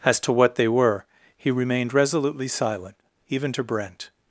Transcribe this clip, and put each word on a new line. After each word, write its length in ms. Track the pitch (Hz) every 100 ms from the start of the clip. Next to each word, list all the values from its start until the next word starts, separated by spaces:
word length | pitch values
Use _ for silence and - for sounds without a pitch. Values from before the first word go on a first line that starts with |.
As 140 | 135 123
to 100 | -
what 240 | 120 123
they 120 | - 113
were, 380 | 120 123 101 - _ _ _
he 120 | 139
remained 420 | 127 127 127 120
resolutely 540 | 135 139 160 143 131 131
silent, 480 | - 117 104 92 - _ _ _
even 220 | 135 143
to 100 | 123
Brent. 480 | 117 110 98 90 - _ _